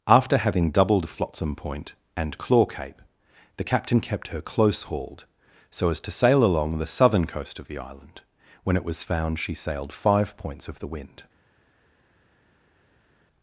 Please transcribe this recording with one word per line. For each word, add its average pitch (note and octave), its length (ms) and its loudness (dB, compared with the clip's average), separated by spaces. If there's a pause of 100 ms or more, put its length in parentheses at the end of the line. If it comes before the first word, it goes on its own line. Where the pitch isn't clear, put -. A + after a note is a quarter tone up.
After B2+ 300 6
having F#2 340 2
doubled F#2+ 360 4
Flotsam - 480 -6
Point D2 380 -10 (240)
and D2+ 220 -4
Claw A#2+ 260 4
Cape, - 340 -14 (580)
the - 60 -4
captain A#2+ 380 0
kept - 280 -8
her E2 120 -8
close G#2+ 420 0
hauled, C2+ 420 -10 (440)
so - 200 -2
as E2 120 -2
to - 100 -8
sail C3 320 4
along D#2+ 360 2
the D#2 80 -4
southern G#2+ 400 2
coast - 320 -10
of D2 80 -16
the D2 100 -10
island, C2+ 440 -16 (420)
when F#2 120 2
it F#2 80 0
was E2 200 -6
found D#2+ 340 -2
she - 160 -6
sailed D2 400 -6
five G#2 440 2
points C#2+ 300 -10
of D#2 120 -12
the - 80 -10
wind. C#2+ 360 -12 (2250)